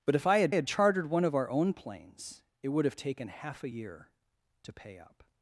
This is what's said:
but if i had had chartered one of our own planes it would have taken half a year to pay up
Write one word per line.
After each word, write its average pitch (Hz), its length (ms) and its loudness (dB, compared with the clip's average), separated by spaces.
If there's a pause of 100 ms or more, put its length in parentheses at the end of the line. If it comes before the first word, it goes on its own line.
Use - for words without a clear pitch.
but 143 100 2
if 143 100 0
i 202 140 6
had 175 140 4
had 160 140 2
chartered 190 420 4
one 170 160 2
of 147 100 2
our 131 140 0
own 165 240 0
planes - 680 -14 (200)
it 135 60 -4
would 147 160 0
have 135 100 0
taken 131 320 -8
half 143 360 -12
a 143 60 -8
year 107 420 -12 (540)
to - 100 -16
pay 98 260 -18
up - 240 -20 (180)